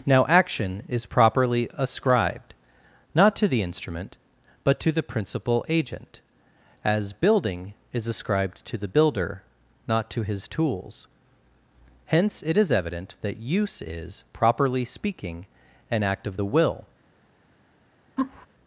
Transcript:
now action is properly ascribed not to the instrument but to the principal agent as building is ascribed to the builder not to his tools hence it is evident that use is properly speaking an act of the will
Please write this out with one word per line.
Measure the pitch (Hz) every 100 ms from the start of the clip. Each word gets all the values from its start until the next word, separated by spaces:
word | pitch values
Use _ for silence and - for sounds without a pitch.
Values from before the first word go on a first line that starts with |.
now | 139 131 127
action | 175 180 - 98 95 -
is | 120
properly | - - 113 131 123 120 117 -
ascribed | 135 - 131 123 87 - - - _ _ _ _ _
not | 147 208
to | - 196
the | 127
instrument | 90 - - 85 104 - _ _ _ _
but | 139 135
to | 160
the | 156
principal | - 117 98 110 - 120 -
agent | 165 135 - - - _ _ _ _ _ _
as | 107 107 101
building | - 190 220 113 90 95 - _
is | 123 110
ascribed | 113 - 98 95 -
to | - 104
the | 98
builder | 147 156 104 87 95 _ _ _ _ -
not | 113 110
to | -
his | 104 101 -
tools | - 160 95 - - - _ _ _ _ _ _ _ - _
hence | - 160 202 -
it | 156 165
is | 185
evident | 107 85 85 95 -
that | 104 101
use | 117 185 208 -
is | 82 82 82 - -
properly | - 117 - 135 127
speaking | 123 - 208 - 90 82 95 _ _ _ _
an | 110
act | 101 98
of | 107 95
the |
will | 101 143 143 - - _ _ _ _ _ _ _ _ _ _ _ _ - 262 - - _